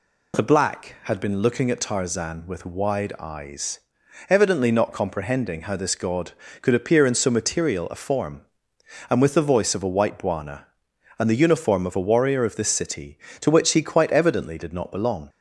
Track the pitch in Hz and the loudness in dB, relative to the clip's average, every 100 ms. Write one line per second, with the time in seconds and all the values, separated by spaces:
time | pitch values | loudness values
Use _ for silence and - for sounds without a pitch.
0 | _ _ _ - 110 151 127 - - - | _ _ _ -4 4 4 4 -4 -18 -16
1 | - 101 110 98 107 - 127 120 - 104 | -6 -4 -2 0 0 0 -4 -2 -4 -4
2 | 90 92 82 80 82 87 98 87 101 101 | -4 -6 -6 -8 -10 -12 -10 -4 -4 -2
3 | 101 - 78 78 71 73 - - _ _ | -6 -8 -12 -12 -12 -10 -10 -10 _ _
4 | _ - - 196 202 170 120 113 113 - | _ -20 2 4 4 4 2 2 0 -2
5 | 101 101 92 131 104 80 90 95 95 - | -4 -4 -2 -2 -2 -6 -6 -6 -4 -4
6 | 92 90 85 - - - - 120 - 160 | -4 -4 -6 -14 -20 -4 2 2 4 4
7 | 135 120 135 117 - - 160 95 85 - | 4 2 0 0 0 -2 -2 -2 -4 -10
8 | - 135 85 71 _ _ _ _ _ - | -4 -4 -4 -12 _ _ _ _ _ -20
9 | - 123 139 170 147 123 98 98 95 92 | 0 4 4 4 4 2 2 -2 -2 0
10 | 104 - 95 80 73 71 _ _ _ _ | 0 0 -4 -4 -6 -14 _ _ _ _
11 | _ - 113 113 165 160 - 95 90 98 | _ -2 0 4 4 4 2 0 0 -4
12 | 92 117 135 135 113 - 107 - - - | 0 2 2 0 -2 -2 -4 -4 -6 -10
13 | 73 - - - - 160 - 160 147 165 | -12 -18 -20 -2 4 4 4 0 2 0
14 | 156 143 170 110 73 82 85 87 - - | 4 4 4 0 -6 -10 -8 -8 -8 -4
15 | 120 92 71 _ | -4 -4 -10 _